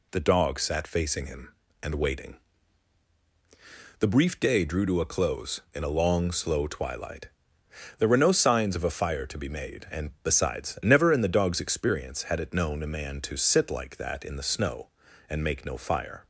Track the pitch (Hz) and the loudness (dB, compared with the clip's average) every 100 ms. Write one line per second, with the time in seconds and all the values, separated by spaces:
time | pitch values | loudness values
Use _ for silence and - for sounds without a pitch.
0 | _ 90 78 92 76 67 - 78 76 85 | _ 0 4 6 4 0 -2 -4 -2 -2
1 | 78 - 69 67 - _ _ _ - 73 | -2 -4 -6 -12 -16 _ _ _ -6 0
2 | 73 67 - - _ _ _ _ _ _ | -2 -2 -12 -18 _ _ _ _ _ _
3 | _ _ _ _ _ - - - - _ | _ _ _ _ _ -20 -20 -20 -20 _
4 | 110 117 175 - 135 117 80 87 98 87 | 4 6 4 2 2 2 2 0 2 0
5 | 80 - 87 57 - - _ 73 76 78 | 0 0 0 0 -6 -10 _ -6 -2 2
6 | 87 87 87 85 87 76 76 - 65 62 | 2 2 0 -2 -2 -2 -2 -4 -6 -6
7 | - - - _ _ _ _ - - - | -12 -14 -18 _ _ _ _ -20 -20 0
8 | 110 123 160 190 135 117 107 87 85 - | 4 6 6 6 4 4 2 0 -2 0
9 | 87 71 - 76 69 73 69 - - 78 | -2 -2 -6 -8 -6 -6 -8 -12 -12 -8
10 | 76 - - - 73 - - - 101 143 | -8 -6 0 2 2 -2 -10 -2 4 6
11 | 170 139 101 101 95 87 - - 120 80 | 6 4 4 2 2 0 -4 -2 0 -2
12 | 64 67 - 82 78 90 82 76 76 78 | -4 -10 -4 -4 -2 -2 -2 -2 -4 -4
13 | 71 71 - 71 - - - 64 65 - | -6 -8 -8 -2 2 2 2 -6 -8 -10
14 | - 69 - 69 - - 90 58 - _ | -8 -8 -8 -6 -4 -2 -2 -2 -14 _
15 | _ - _ 78 78 69 69 62 - 73 | _ -20 _ -4 -2 -4 -6 -10 -2 -2
16 | - - | -2 -12